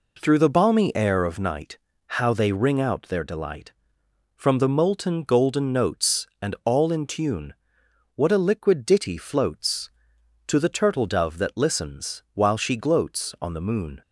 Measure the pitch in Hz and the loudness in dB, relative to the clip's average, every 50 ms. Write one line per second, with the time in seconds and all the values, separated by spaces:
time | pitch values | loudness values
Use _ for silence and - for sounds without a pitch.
0 | _ _ _ - - 151 151 151 160 147 131 170 196 226 220 220 202 - - 104 | _ _ _ -4 2 4 4 6 6 4 4 4 4 4 4 2 2 2 0 0
1 | 107 101 98 92 90 85 85 98 98 90 78 76 76 _ - _ _ _ _ _ | 2 2 2 2 0 0 -2 -2 -4 -4 -4 -6 -10 _ -18 _ _ _ _ _
2 | _ _ - - 123 120 117 104 107 101 98 95 117 139 143 135 135 127 95 71 | _ _ -6 -2 0 0 2 2 2 2 2 2 0 0 2 0 0 -2 -2 -4
3 | - - 92 87 78 - 87 78 78 76 76 71 - - _ _ _ _ _ _ | -4 -6 -6 -6 -4 -6 -8 -8 -8 -8 -10 -12 -16 -20 _ _ _ _ _ _
4 | _ _ _ _ _ _ _ _ - 143 135 127 135 135 139 151 165 190 202 - | _ _ _ _ _ _ _ _ 0 2 2 4 2 2 2 2 2 0 0 -2
5 | - 185 170 165 151 - 123 123 131 135 131 143 139 135 127 127 113 82 - _ | -4 -4 -4 -4 0 2 4 4 4 2 0 -2 -2 0 0 0 0 0 -2 _
6 | - - - - - _ _ _ - 104 92 - _ 117 120 139 156 165 170 156 | -2 -2 -2 -2 -6 _ _ _ -8 -8 -8 -4 _ 0 2 2 2 2 0 -4
7 | 147 - - - 160 147 113 80 73 71 - _ _ _ _ _ _ _ _ _ | -4 -6 -6 -4 -2 -2 -2 -4 -6 -10 -16 _ _ _ _ _ _ _ _ _
8 | _ _ _ - 135 170 208 196 180 180 220 _ - 208 185 143 110 - 190 202 | _ _ _ 0 2 2 2 2 2 0 -2 _ 2 2 2 2 4 2 2 2
9 | - - 87 82 - - - 143 123 87 78 _ - - - - - - _ _ | 2 -4 -8 -8 -10 -4 -2 0 0 0 -2 _ -6 -6 -6 -6 -10 -14 _ _
10 | _ _ _ _ _ _ _ _ _ - - 147 139 170 - - 214 208 - 139 | _ _ _ _ _ _ _ _ _ -2 0 0 0 0 0 0 0 0 2 0
11 | 113 90 101 90 85 82 78 85 98 - _ 107 135 160 - - 85 73 69 69 | -2 0 0 0 0 -2 -2 -4 -4 -4 _ -2 -2 -2 -2 -4 -6 -8 -10 -12
12 | - - - - _ _ _ 98 101 101 107 110 - - 127 113 - 147 170 143 | -12 -12 -12 -14 _ _ _ 2 2 2 2 0 -2 -4 -4 -2 0 2 2 2
13 | 90 - - - - - - _ - 87 85 80 85 101 117 110 87 76 71 - | 0 -2 -6 -8 -8 -8 -10 _ -8 -8 -6 -6 -4 -4 -4 -4 -4 -6 -10 -16
14 | _ _ | _ _